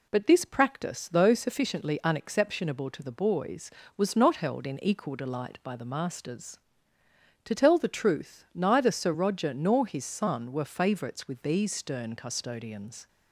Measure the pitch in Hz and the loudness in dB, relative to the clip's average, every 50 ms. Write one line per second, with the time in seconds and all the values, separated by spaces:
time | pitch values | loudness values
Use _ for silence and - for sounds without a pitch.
0 | _ _ - 208 208 - 339 349 - _ - - 269 - - - - - 135 - | _ _ -2 2 8 8 8 8 6 _ 4 4 4 4 2 -8 -8 -8 -8 -10
1 | - - 170 170 180 214 240 233 - 247 - - 277 - - 165 - 147 151 - | -10 0 4 6 6 6 6 4 0 -6 -2 -2 -2 -2 -2 -4 -2 -2 -2 0
2 | - 165 160 147 _ - - 208 208 208 - - 185 156 139 127 139 131 - - | 0 0 0 0 _ -2 0 0 0 0 -2 -4 -4 -4 -4 -4 -6 -8 -8 -10
3 | 139 135 117 - 185 214 202 147 - 85 85 165 - - - - - - _ - | -12 -12 -6 -2 0 0 0 0 -4 -6 -10 -12 -14 -16 -18 -20 -20 -16 _ -2
4 | 202 196 - 220 240 330 330 - 180 139 123 127 127 139 135 135 - 202 208 - | -2 2 4 6 6 6 4 2 -2 -4 -4 -4 -6 -8 -8 -2 -2 -2 -2 -2
5 | - 151 135 123 139 131 127 123 127 - - - _ 131 123 117 120 120 135 151 | -4 -8 -8 -6 -6 -6 -4 -6 -6 -8 -12 -14 _ -10 -10 -8 -8 -6 -4 -4
6 | 170 175 - - - 123 120 - - - - _ _ _ _ _ _ _ _ _ | -4 -4 -6 -8 -12 -12 -12 -12 -14 -16 -18 _ _ _ _ _ _ _ _ _
7 | _ _ _ _ _ _ _ _ _ - 220 - 269 302 349 320 - - - - | _ _ _ _ _ _ _ _ _ -6 0 6 6 6 8 6 2 -2 -4 2
8 | - 214 156 - - - - - _ _ _ 170 180 190 233 277 254 233 - - | 2 2 2 2 -4 -12 -18 -20 _ _ _ 0 2 4 4 4 4 2 0 2
9 | - 185 156 156 185 202 196 175 - 151 123 127 156 185 233 269 262 190 - 139 | -2 -2 0 2 0 0 0 -2 -4 -4 -2 0 2 2 4 2 2 -2 -4 -8
10 | - - - - 214 202 143 117 117 123 131 151 143 - - - 180 196 214 170 | -8 -8 -6 -2 -2 -2 0 -2 -6 -6 -4 -4 -4 -4 -2 0 0 0 0 0
11 | 143 120 - - - - 135 120 - 143 160 196 214 196 - - - - 139 123 | -4 -8 -8 -10 -10 -10 -10 -6 -2 -2 0 0 0 -2 -4 -8 -6 -6 -6 -6
12 | 117 113 113 - - 120 - - - 127 120 117 117 113 107 104 101 113 - - | -6 -6 -8 -8 -10 -8 -8 -8 -8 -8 -8 -8 -8 -10 -10 -10 -12 -12 -14 -16
13 | - _ _ _ _ _ | -20 _ _ _ _ _